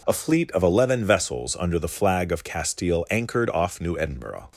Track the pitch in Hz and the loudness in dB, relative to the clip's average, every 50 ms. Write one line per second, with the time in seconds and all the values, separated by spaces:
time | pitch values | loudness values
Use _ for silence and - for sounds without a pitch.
0 | - - 110 - - - 160 165 170 - - 85 90 87 87 113 131 127 131 120 | 0 0 -2 0 0 2 2 2 2 0 0 2 4 4 6 4 4 4 2 0
1 | 107 95 104 80 - - 69 60 60 64 - - 90 87 85 85 78 82 - - | 4 4 4 2 2 -4 -6 -6 -6 -6 -4 -2 -2 0 0 0 -2 -2 -2 0
2 | 101 98 92 92 90 85 87 82 - - - 82 80 - - - 92 87 85 82 | 2 2 2 2 0 0 -2 -4 -4 -8 -8 -4 -4 -4 -4 -2 0 0 0 0
3 | 85 - 95 113 117 113 - 123 117 113 - 80 85 95 - - 82 87 85 71 | 0 0 -2 -2 -2 -2 -2 -2 -2 0 0 0 0 0 -2 -4 -4 -4 -2 -2
4 | 78 71 65 64 57 53 50 50 - - _ | -4 -4 -6 -8 -10 -10 -12 -12 -14 -16 _